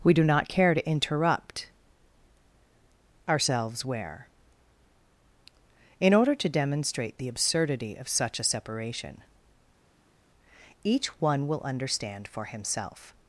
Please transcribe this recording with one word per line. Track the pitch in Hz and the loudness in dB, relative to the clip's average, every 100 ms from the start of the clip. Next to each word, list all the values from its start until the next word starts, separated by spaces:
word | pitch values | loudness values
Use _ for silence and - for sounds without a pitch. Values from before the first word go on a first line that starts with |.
We | 170 | 6
do | 165 | 6
not | 156 147 - | 6 2 2
care | - 185 | 2 4
to | 165 - | 4 0
interrupt | 156 - 151 165 143 - - - _ _ _ _ _ _ _ _ _ _ _ _ _ _ _ - | -2 0 0 2 0 -4 -14 -14 _ _ _ _ _ _ _ _ _ _ _ _ _ _ _ 0
Ourselves | 156 - 123 113 113 | 0 2 0 -2 -6
where | 131 120 85 76 - _ _ _ _ _ _ _ _ _ _ _ - _ _ _ - _ | -6 -6 -8 -12 -18 _ _ _ _ _ _ _ _ _ _ _ -20 _ _ _ -20 _
in | 185 | 6
order | 202 247 | 6 6
to | 285 170 | 2 0
demonstrate | 147 139 143 143 - 117 - | 0 0 0 -2 -4 -6 -6
the | 127 | -10
absurdity | 113 - 165 156 131 110 | -2 0 2 0 -2 -6
of | - 131 | -10 -4
such | - 120 - | -2 -2 -2
a | |
separation; | 113 113 - 110 113 117 71 - - _ _ _ _ _ _ _ _ _ _ _ _ - - _ | -2 -2 -6 -8 -6 -8 -12 -16 -20 _ _ _ _ _ _ _ _ _ _ _ _ -20 -20 _
each | 202 262 - - | 0 0 -2 -2
one | 156 143 143 | 0 0 -2
will | 156 | -4
understand | 135 131 131 - 107 101 101 | -4 -6 -4 -4 -6 -10 -12
for | - | -10
himself. | 107 110 - - 98 - - - | -10 -10 -6 -6 -6 -12 -20 -20